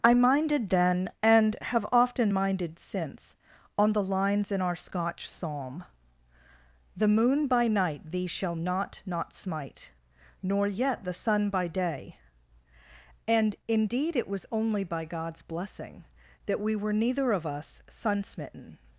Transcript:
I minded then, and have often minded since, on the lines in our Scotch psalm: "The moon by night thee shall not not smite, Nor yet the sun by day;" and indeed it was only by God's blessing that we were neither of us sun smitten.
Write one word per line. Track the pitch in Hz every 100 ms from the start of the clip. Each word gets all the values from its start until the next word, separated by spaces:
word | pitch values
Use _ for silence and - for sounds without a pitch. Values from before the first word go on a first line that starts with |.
I | 240
minded | 247 247 277 311 294 202
then, | 180 180 180 185 _
and | 226 226 220 -
have | - 240 208
often | 240 247 - 214
minded | 196 196 190 170 165
since, | - 190 156 - - - _ - _ -
on | 214
the | 214
lines | 190 190 196 208 202
in | 196
our | 180 170
Scotch | - 180 170 - -
psalm: | - 165 147 131 143 175 _ _ _ _ _ - - - _ _ 180
"The | 208
moon | 208 240 277 285
by | 240 240
night | 214 180 147 156
thee | 180 180
shall | - 180 170
not | 170 180 - - -
not | 170 -
smite, | - 185 156 143 - - _ _ _ - _
Nor | 185 196 202
yet | 196 269 233
the | 185
sun | 175 - 208 208
by | 185 180
day;" | 175 180 143 - - _ _ _ - _ - - - - - -
and | 226 214 - -
indeed | 220 220 247 311 311
it | -
was | 196 -
only | 220 220 208 190
by | 165
God's | 165 165 165 156
blessing | - 165 196 - 110 73 - - - - -
that | 196
we | 214 214
were | 208
neither | 214 233 262 262
of | 196 156
us | 143 - - -
sun | - 220 202
smitten. | 196 - 147 143 127 160 -